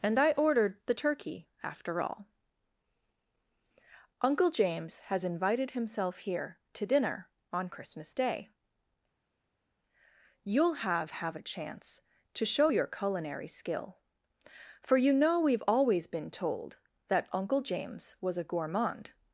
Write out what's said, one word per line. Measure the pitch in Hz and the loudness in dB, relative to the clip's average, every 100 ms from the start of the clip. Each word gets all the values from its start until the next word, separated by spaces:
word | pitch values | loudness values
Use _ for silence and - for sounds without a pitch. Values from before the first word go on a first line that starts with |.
And | 208 226 | 2 4
I | 302 | 4
ordered | 294 311 262 208 196 - | 4 4 4 2 0 -2
the | |
turkey | 233 294 285 - 175 - _ | 0 2 0 -6 -10 -14 _
after | 151 151 - 170 | -10 -6 -4 -2
all. | - - 202 _ _ _ _ _ _ _ _ _ _ _ _ _ _ _ _ - - _ | -2 -6 -14 _ _ _ _ _ _ _ _ _ _ _ _ _ _ _ _ -20 -20 _
Uncle | 254 285 359 | 0 4 2
James | 285 185 165 165 - - | 4 2 0 -6 -10 -4
has | 190 | -2
invited | 175 170 185 240 262 | -2 -2 0 0 -2
himself | 254 226 220 185 - | -4 -4 -2 -4 -4
here | - 175 147 - _ | -6 -4 -6 -12 _
to | - | -8
dinner | 202 277 202 160 - _ _ | 0 2 2 -4 -12 _ _
on | 175 185 | -6 -6
Christmas | - - - 214 | -10 -12 -12 -8
Day. | - 254 - 214 _ _ _ _ _ _ _ _ _ _ _ _ _ _ _ _ _ _ _ | -2 -2 -2 -8 _ _ _ _ _ _ _ _ _ _ _ _ _ _ _ _ _ _ _
You'll | 196 226 339 302 | -2 2 2 2
have | 208 170 160 | -2 -2 -2
have | - 165 190 | -6 -6 -6
a | |
chance | - - 156 175 - - _ _ _ | -10 -8 -10 -8 -8 -8 _ _ _
to | - 214 | -2 0
show | - 311 | 4 4
your | 214 139 | 4 0
culinary | - 202 190 156 143 156 | -2 -2 -2 -4 -8 -10
skill, | - - 160 - - _ _ _ _ - - - - | -8 -4 -4 -6 -18 _ _ _ _ -20 -20 -20 -20
for | - 262 | 4 6
you | 262 | 6
know | 269 302 349 | 6 4 4
we've | 311 233 - | 4 2 2
always | 233 269 180 - | 4 4 2 0
been | 165 160 | -6 -6
told | - 170 104 - - _ _ _ | -4 -4 -4 -8 -16 _ _ _
that | 185 - | -2 0
Uncle | 190 196 277 | -4 0 -2
James | 277 170 - - - - | 0 -6 -6 -10 -12 -6
was | 185 175 | -4 -4
a | |
gourmand." | 165 175 160 190 240 - 208 _ _ | -4 -4 -2 -2 -2 -4 -16 _ _